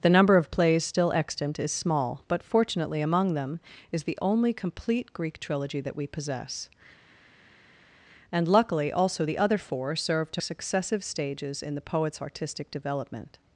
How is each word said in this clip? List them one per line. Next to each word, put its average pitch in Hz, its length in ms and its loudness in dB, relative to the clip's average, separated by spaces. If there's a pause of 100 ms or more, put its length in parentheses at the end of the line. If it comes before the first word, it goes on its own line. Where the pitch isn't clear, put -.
The 170 80 6
number 190 260 8
of 170 160 4
plays 165 320 4
still 175 300 2
extant 151 460 -2
is 151 120 -4
small, 139 560 -2
but 175 140 -2
fortunately, 156 600 0
among 170 340 2
them 143 240 -4 (320)
is 165 120 -4
the - 160 -4
only 226 320 2
complete 233 640 -2
Greek 160 260 -6
trilogy 143 400 -4
that 139 160 -6
we 143 120 -4
possess, 139 640 -8 (1600)
and 170 160 2
luckily 175 440 4
also 185 320 0
the 156 160 0
other 208 200 2
four 135 360 -6
serve 160 380 -2
to 175 100 -6
successive 190 600 -4
stages 143 580 -6
in 147 140 -6
the 143 60 -6
poet's 160 400 -2
artistic - 500 -8
development. 139 680 -6 (180)